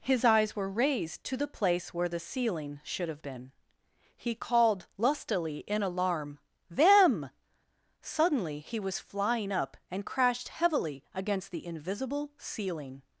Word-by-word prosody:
His 260 -2 +2
eyes 220 -2 +5
were 195 -2 -2
raised 235 - 0
to 260 - -2
the 290 +2 -1
place 180 -10 -1
where 175 0 0
the 170 0 -3
ceiling 165 - -3
should 175 - -3
have 155 -2 -7
been 130 -3 -10 0.7
he 235 -1 -3
called 230 -5 +3
lustily 185 - 0
in 210 +1 -1
alarm 175 -6 -1 0.3
them 305 - +7 0.7
suddenly 260 - +1
he 220 +9 -5
was 190 -2 -2
flying 205 +1 -1
up 135 -8 -2
and 195 +2 -5
crashed 250 -1 +1
heavily 225 - 0
against 195 0 -2
the 175 - -7
invisible 205 - -4
ceiling! 150 -10 -5
195 Hz, 140 wpm, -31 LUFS, 170-240 Hz, 0.7 s, them